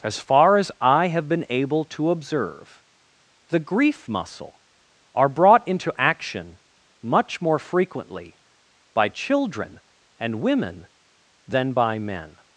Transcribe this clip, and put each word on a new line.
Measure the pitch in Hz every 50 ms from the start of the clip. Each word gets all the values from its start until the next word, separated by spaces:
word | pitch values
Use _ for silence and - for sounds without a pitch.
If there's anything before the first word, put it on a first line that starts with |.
| -
As | 110 104 -
far | - - 135 135 156 185 202
as | 202 190 - - _
I | 123 127 135 156 175
have | 180 160 170 156
been | 147 170 170 147 -
able | 123 127 139 135 147 160 156
to | _ - - 151 165
observe, | 175 165 139 - 160 143 110 85 71 73 87 - - _ _ _ _ _ _ _ _ _ _ _ _ _ _ _
the | 165 170
grief | 151 - 180 226 285 302 285 - -
muscle | - 107 92 85 - - - 76 71 _ _ _ _ _ _ _ _ _ _ _ _ _
are | 120 135
brought | 143 131 156 175 196 226 240 -
into | 175 185 175 - 165 -
action | - 131 151 160 - - - - 98 85 87 87 _ _ _ _ _ _ _ _ _
much | - 113 143 208 240 - - -
more | 175 160 156
frequently | 143 - - - 180 185 - - 131 - - 95 87 87 85 _ _ _ _ _ _ _ _ _ _ _ _ _
by | 113 107
children | 104 - - - - 277 285 277 220 131 107 92 90 90 85 _ _ _ _ _ _ _
and | _ 113 117 110 110
women | 147 247 285 262 151 90 87 92 87 _ _ _ _ _ _ _ _ _ _ _ _
than | - 113 131 127 131
by | 123 127 117 113 110
men. | 107 107 104 98 87 80 78 76 _ _ _ _